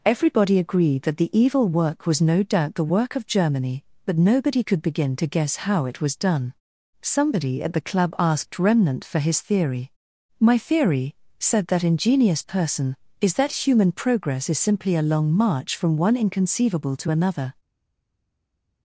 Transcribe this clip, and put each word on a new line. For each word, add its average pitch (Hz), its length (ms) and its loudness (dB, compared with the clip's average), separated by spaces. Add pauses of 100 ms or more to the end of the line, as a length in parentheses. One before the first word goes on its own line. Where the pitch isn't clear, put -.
Everybody 208 540 2
agreed 170 460 0
that 156 140 -2
the 170 140 0
evil 247 360 2
work 165 400 -2
was 165 160 0
no 165 180 2
doubt 180 320 -2
the 156 160 -4
work 214 260 -2
of 247 120 -6
Germany; 139 560 -2 (240)
but 175 100 -2
nobody 247 460 2
could 170 180 -2
begin 147 360 -2
to 165 100 -2
guess 151 300 -2
how 190 280 -2
it 123 160 -8
was 147 140 -2
done. 143 400 -2 (480)
Somebody 175 580 -2
at 170 120 -6
the - 140 -4
Club 180 300 0
asked 160 400 -2
Remnant 185 480 2
for - 140 -4
his 160 220 -2
theory. 135 500 -2 (480)
"My 233 180 4
theory," 170 580 0 (220)
said 208 300 -2
that 175 160 0
ingenious 180 580 2
person, 147 540 -4 (260)
"is 190 140 0
that - 320 -2
human 220 240 4
progress 160 580 -2
is 160 80 0
simply 196 380 0
a 156 120 0
long 156 240 2
march 180 440 0
from 160 220 0
one 202 200 2
inconceivable 190 800 -2
to - 140 -4
another. 160 460 -2 (1400)